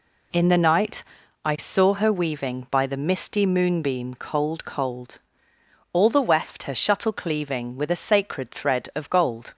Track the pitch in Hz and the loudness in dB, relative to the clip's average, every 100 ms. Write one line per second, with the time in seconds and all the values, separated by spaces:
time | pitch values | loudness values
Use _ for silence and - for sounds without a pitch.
0 | _ _ _ 175 175 175 165 165 214 - | _ _ _ 0 4 4 4 4 0 -6
1 | - - _ _ 156 151 - - 190 190 | -12 -20 _ _ -6 -2 0 4 2 4
2 | 220 190 170 151 135 127 127 135 135 135 | 0 2 -2 -2 -4 -6 -2 0 0 -2
3 | 151 185 - 208 196 180 180 175 143 127 | -2 -2 -2 0 2 2 2 0 -2 -4
4 | 123 120 - 151 151 160 - - 131 123 | -6 -8 -4 -2 -2 -4 -8 -4 -4 -6
5 | 123 - _ _ _ _ _ _ _ 170 | -14 -20 _ _ _ _ _ _ _ 2
6 | 214 277 220 160 - - - 131 - 202 | 4 4 4 2 0 -10 -6 -2 0 0
7 | 220 - 170 151 143 131 120 127 147 170 | -2 -4 -4 -4 -2 -4 -6 -6 -4 -2
8 | - 208 196 - 123 - 147 127 - - | 2 2 2 -8 -8 -4 -2 -2 -4 -10
9 | 147 180 147 117 - | 0 0 2 -2 -12